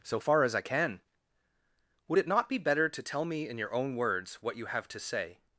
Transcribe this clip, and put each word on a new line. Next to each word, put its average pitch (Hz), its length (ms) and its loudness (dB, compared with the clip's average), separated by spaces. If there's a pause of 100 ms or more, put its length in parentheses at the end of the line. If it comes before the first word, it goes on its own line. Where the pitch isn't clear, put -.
"So 113 160 -2
far 147 260 4
as 117 120 2
I 101 60 2
can." 131 400 -2 (1040)
"Would 165 120 4
it 185 100 4
not - 220 2
be 131 100 -2
better 156 300 4
to 139 140 -6
tell 147 220 -4
me 156 240 -4
in 117 100 -6
your 107 140 -4
own 127 240 0
words 98 440 0
what 113 160 -4
you 113 100 -8
have 117 220 -6
to 110 100 -10
say?" 90 400 -6 (200)